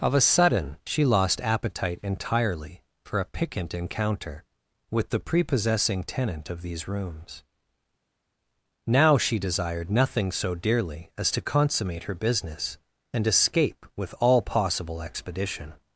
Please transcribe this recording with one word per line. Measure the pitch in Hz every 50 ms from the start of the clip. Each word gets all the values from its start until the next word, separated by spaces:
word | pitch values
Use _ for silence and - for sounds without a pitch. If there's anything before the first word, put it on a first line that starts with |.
Of | 135 127 131
a | 139
sudden | 139 - - - 175 175 131 95 76 67 73 - _
she | - - - 151
lost | 131 113 98 95 95 - -
appetite | 123 113 113 107 - 107 - - 98 90 87 -
entirely | - 101 98 90 - - 117 117 120 107 90 80 76 76 82 - _ _ _ _ _
for | - - 101
a | 92
piquant | - - - 170 - - 95 87 85 -
encounter | 87 87 82 - - 107 107 107 - - - 73 76 - _ _ _ _ _ _ _ _ _
with | 113 113 107 -
the | - 110
prepossessing | - - - 170 165 - 139 113 98 113 110 107 - - 98 95 92
tenant | - - - 131 110 85 78 76 -
of | 87 85 85
these | 87 85 85 -
rooms. | - 98 101 98 90 80 80 82 - - - _ _ _ _ _ _ _ _ _ _ _ _ _ _ _ _ _ _ _ _ _ _ _ _ _ _ _ _ _
Now | 113 113 131 156 160 147
she | 123 - - 117
desired | 104 95 92 85 - 87 85 85 85 85 85
nothing | 101 117 131 131 - 123 98 92
so | - - - 95 87
dearly | 87 - 107 117 120 101 82 73 80 87 - _
as | - 98 -
to | - 113
consummate | - - - 147 147 147 - - 107 92 85 82 -
her | - 95
business | 87 110 113 123 - - 82 76 - - - - _ _ _ _ _ _ _ -
and | 117 104
escape | 110 104 - - - - 170 156 101 - _ - - _
with | - 98 - - -
all | 120 123 127 120
possible | 107 - - 113 98 92 - - - 82 82 82 76
expedition. | 73 - - - - 85 92 101 98 - - 78 76 78 - _ _ _